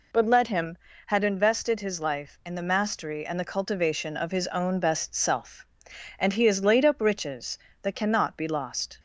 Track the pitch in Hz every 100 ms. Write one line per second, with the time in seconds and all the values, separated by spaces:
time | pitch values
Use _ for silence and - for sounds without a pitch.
0 | _ 226 220 240 240 185 165 170 - -
1 | - 202 208 190 208 226 - 220 202 175
2 | 156 143 147 - 175 175 175 185 208 -
3 | 156 151 - 175 175 196 190 196 165 151
4 | 156 151 165 185 175 180 180 185 170 156
5 | - - - 131 - - - _ - -
6 | - - 196 196 233 190 196 233 294 285
7 | 214 202 147 127 - - - _ 196 -
8 | 214 220 151 - 156 151 127 - - -